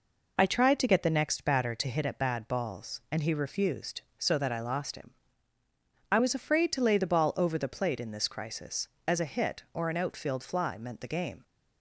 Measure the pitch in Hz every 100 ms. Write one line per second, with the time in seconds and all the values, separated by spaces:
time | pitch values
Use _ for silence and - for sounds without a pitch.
0 | _ _ _ - 190 - 262 285 240 190
1 | 165 160 151 - - 135 120 117 135 117
2 | 135 - 131 120 107 123 117 95 - -
3 | _ 156 151 151 139 - 196 113 - -
4 | _ _ - 151 135 117 117 135 139 -
5 | - _ _ _ _ _ _ _ _ _
6 | _ 214 247 262 - 311 339 - 233 202
7 | 175 170 156 - 175 156 131 - 185 127
8 | 117 107 - - 110 - - - - _
9 | - 170 160 - 160 - _ 151 165 165
10 | 185 - 151 131 - 180 160 101 120 117
11 | 123 160 165 92 _ _ _ _